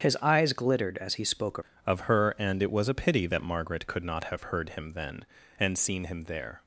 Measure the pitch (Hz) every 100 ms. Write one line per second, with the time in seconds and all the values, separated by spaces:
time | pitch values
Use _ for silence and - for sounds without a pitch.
0 | 151 - 143 156 160 131 123 127 98 92
1 | 95 - 107 - 104 - - _ - 92
2 | - 110 107 - 101 95 98 107 110 135
3 | - 139 87 87 87 85 80 85 - 90
4 | 87 80 - 87 - 87 80 - 80 82
5 | 73 - - - - - 98 92 - 92
6 | 90 85 82 80 57 -